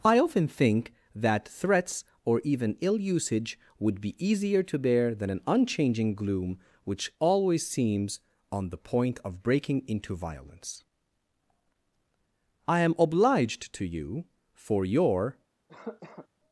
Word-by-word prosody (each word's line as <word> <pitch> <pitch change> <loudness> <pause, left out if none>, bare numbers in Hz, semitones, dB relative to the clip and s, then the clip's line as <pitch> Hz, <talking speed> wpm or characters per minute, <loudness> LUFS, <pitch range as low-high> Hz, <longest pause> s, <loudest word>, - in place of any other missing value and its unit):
'I 220 +2 +8
often 270 - +3
think 115 -5 +1 0.2
that 105 -1 +1
threats, 180 -1 +1 0.2
or 115 0 +3
even 125 -7 -1
ill 200 +5 +2
usage, 155 - -1 0.2
would 105 -1 -1
be 105 -1 -6
easier 200 0 +2
to 155 -5 -4
bear 120 -3 +3
than 105 -2 -5
an 95 -2 -4
unchanging 130 - +2
gloom 95 -2 -3 0.2
which 100 0 -5
always 170 -1 +3
seems 105 -9 -1 0.3
on 100 -2 -4
the 90 - -11
point 125 0 -1
of 95 -1 -10
breaking 135 +2 +1
into 105 -2 -5
violence. 75 -5 -11 1.8
'I 170 +1 +4
am 165 -1 +4
obliged 165 - +3
to 100 - -5
you 80 -5 -7 0.3
for 100 -3 -1
your 95 - +2
120 Hz, 125 wpm, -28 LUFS, 100-170 Hz, 1.8 s, I